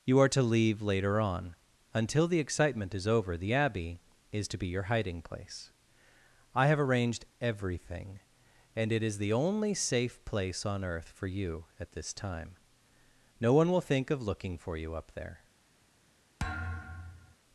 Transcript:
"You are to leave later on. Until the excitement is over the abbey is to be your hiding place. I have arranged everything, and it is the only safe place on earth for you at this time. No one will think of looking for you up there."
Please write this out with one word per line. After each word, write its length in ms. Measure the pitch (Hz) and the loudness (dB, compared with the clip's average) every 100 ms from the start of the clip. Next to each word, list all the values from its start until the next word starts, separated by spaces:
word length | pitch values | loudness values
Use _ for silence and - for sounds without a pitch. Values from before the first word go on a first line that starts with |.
"You 140 | - 131 | 6 6
are 100 | 135 | 6
to 120 | 135 | 6
leave 400 | 120 113 110 104 | 4 6 4 2
later 400 | 104 98 98 104 | 0 2 2 2
on. 340 | 107 90 90 - _ _ _ | 2 -2 -6 -14 _ _ _
Until 340 | 110 113 147 170 | -2 0 2 2
the 120 | 175 | 2
excitement 560 | 143 - 151 117 95 | 0 2 2 2 -4
is 120 | 98 95 | -2 2
over 300 | 113 92 85 | 2 2 -4
the 160 | 95 | 0
abbey 460 | 131 147 101 82 87 _ _ _ | 2 2 0 -6 -8 _ _ _
is 160 | 104 98 | -6 -4
to 100 | 92 | -4
be 100 | 92 | -2
your 160 | 92 | -2
hiding 380 | 95 117 92 85 | 0 -2 -2 -6
place. 480 | - - - - - _ _ _ _ _ _ _ _ | -10 -14 -12 -16 -18 _ _ _ _ _ _ _ _
I 120 | 123 139 | 2 4
have 120 | 151 | 4
arranged 460 | 139 123 120 113 - _ | 4 4 2 -2 -10 _
everything, 800 | 120 104 95 87 - 87 95 98 _ _ _ _ _ | -4 -2 -4 -4 -8 -10 -10 -16 _ _ _ _ _
and 160 | - 110 | -4 0
it 120 | 110 | 2
is 160 | 110 101 | 0 -2
the 140 | 104 | 0
only 400 | 113 165 214 214 | 2 2 0 -2
safe 500 | 185 - 123 123 - | -2 0 0 0 -6
place 400 | - 107 92 90 | -6 -2 -2 -4
on 180 | 107 101 | -4 -4
earth 300 | 92 85 - | -4 -4 -8
for 120 | - 98 | -8 -4
you 380 | 95 92 80 80 _ | -2 -4 -4 -10 _
at 120 | 85 | -10
this 220 | - 76 | -10 -10
time. 420 | - 101 82 80 90 _ _ _ _ - _ _ _ | -8 -6 -6 -10 -16 _ _ _ _ -20 _ _ _
No 140 | 113 | 4
one 160 | 143 170 | 6 6
will 120 | 180 | 2
think 280 | - 135 131 | 2 0 2
of 120 | 143 | -2
looking 360 | 107 90 98 85 | -2 -4 -6 -6
for 180 | - | -6
you 200 | 80 80 | -6 -4
up 160 | 80 - | -6 -8
there." 280 | - 82 87 _ _ _ _ _ _ _ _ _ _ - - - - - - - - - _ _ | -12 -12 -14 _ _ _ _ _ _ _ _ _ _ -4 -4 -6 -8 -10 -14 -16 -18 -20 _ _